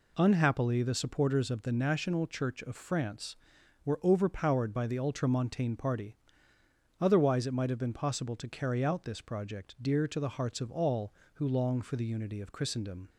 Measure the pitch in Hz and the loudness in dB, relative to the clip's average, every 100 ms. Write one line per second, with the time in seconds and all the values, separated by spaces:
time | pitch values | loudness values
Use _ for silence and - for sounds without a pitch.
0 | _ - 185 185 151 135 120 120 120 123 | _ 2 4 6 4 4 2 2 0 -2
1 | 135 - 139 135 123 120 127 117 139 151 | -4 0 2 2 0 -4 -2 0 0 0
2 | - 170 160 - 131 - - - - 175 | 0 -2 -2 -4 -4 -4 -12 -12 -4 -2
3 | 113 110 - - _ - _ _ 139 147 | -2 -6 -12 -14 _ -20 _ _ -4 0
4 | 175 185 190 - 156 131 113 113 117 123 | 4 4 4 2 2 2 2 -2 -2 0
5 | 139 135 131 127 123 - 123 113 135 120 | -2 0 2 2 0 -2 -2 -2 -2 -2
6 | 104 - _ _ _ _ _ _ _ _ | -6 -14 _ _ _ _ _ _ _ _
7 | 185 196 143 127 123 127 127 120 123 113 | 4 6 6 4 0 0 0 0 -2 -2
8 | 147 131 120 117 117 - 135 123 135 175 | -2 -2 -6 -6 -8 -4 -2 2 0 -2
9 | - 107 - 107 104 104 - - 127 143 | -6 -10 -8 -8 -6 -8 -12 -6 0 2
10 | 151 156 139 - 123 - 117 156 165 120 | 0 -2 -4 -2 -4 -4 -6 0 0 0
11 | 104 _ _ - 143 127 127 127 - 123 | -4 _ _ -4 0 2 2 0 -2 -4
12 | 113 113 107 104 98 - 139 120 101 92 | -2 -2 -4 -6 -8 -6 -4 -4 -6 -8
13 | 95 | -14